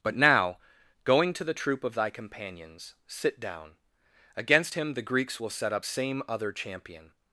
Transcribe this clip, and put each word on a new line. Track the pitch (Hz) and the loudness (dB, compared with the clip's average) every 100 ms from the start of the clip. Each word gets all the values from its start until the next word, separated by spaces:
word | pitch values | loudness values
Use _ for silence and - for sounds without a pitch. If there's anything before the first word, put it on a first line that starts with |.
But | 113 | -2
now, | 117 147 127 90 90 _ _ _ _ | 6 6 8 4 -2 _ _ _ _
going | - 135 175 | 4 6 4
to | 165 | 0
the | 156 | -6
troop | 156 - 135 | -2 -2 -2
of | 127 | -2
thy | 113 107 | -2 -2
companions, | 113 107 - 101 87 80 82 - _ _ | -4 -14 -12 -12 -12 -16 -16 -18 _ _
sit | - 151 - | -2 -2 -2
down. | 107 82 78 _ _ _ _ _ _ | -8 -8 -14 _ _ _ _ _ _
Against | - 117 151 170 | -12 4 4 4
him | 170 151 | -4 -2
the | 127 | -4
Greeks | 107 127 131 - | 0 0 0 -6
will | 113 | -6
set | - 110 | -4 -2
up | 104 | -2
same | - - 131 135 131 | -2 -4 -2 -4 -4
other | 113 104 | -4 -4
champion. | 101 - 92 - 82 80 _ _ | -6 -10 -10 -12 -18 -18 _ _